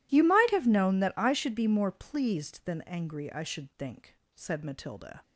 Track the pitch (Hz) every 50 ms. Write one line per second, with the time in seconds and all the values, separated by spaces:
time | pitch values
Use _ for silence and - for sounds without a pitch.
0 | _ _ 277 285 330 330 370 427 466 480 403 381 262 240 214 202 190 190 190 190
1 | 196 185 - - 208 247 285 - - 277 214 226 226 214 214 208 202 190 - _
2 | - - - 302 269 233 202 151 147 - - - _ - 170 160 - - 175 175
3 | 165 156 151 147 147 131 - 147 160 - - 165 139 135 _ _ 139 131 110 -
4 | - - _ _ _ _ _ - - - 170 151 151 147 135 - - 135 107 92
5 | - - - - _ _ _